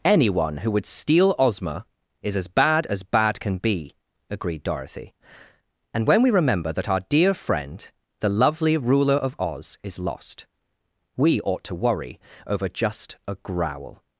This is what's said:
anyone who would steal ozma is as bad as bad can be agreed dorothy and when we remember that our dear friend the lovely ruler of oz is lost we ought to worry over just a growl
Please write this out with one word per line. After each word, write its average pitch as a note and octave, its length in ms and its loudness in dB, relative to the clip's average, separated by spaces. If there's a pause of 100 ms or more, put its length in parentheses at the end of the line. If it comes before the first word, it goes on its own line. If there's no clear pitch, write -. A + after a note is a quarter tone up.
anyone F#2+ 540 4
who G#2 140 -2
would G#2 140 0
steal F3 520 2
ozma G2+ 480 0 (360)
is G2+ 140 -4
as F#2 120 -2
bad D#3 400 2
as F#2+ 160 -4
bad A2 380 0
can F#2+ 180 -2
be F#2 360 -2 (360)
agreed F2 340 -6
dorothy C#2+ 500 -8 (800)
and A2+ 120 0
when F#3+ 160 4
we B3+ 80 4
remember A#2 420 2
that E2+ 160 -4
our F#2+ 220 0
dear F3 240 4
friend D2+ 560 -4 (300)
the G#2 100 0
lovely D#3 480 2
ruler C#3 380 2
of C3+ 260 -2
oz D#2 420 -6
is G2+ 160 -8
lost - 480 -8 (680)
we C#3 260 2
ought F#2 220 -4
to G2 100 -6
worry F2 460 -2 (260)
over G2 220 -2
just - 480 -4 (100)
a G2+ 100 -6
growl C#2+ 680 -6 (180)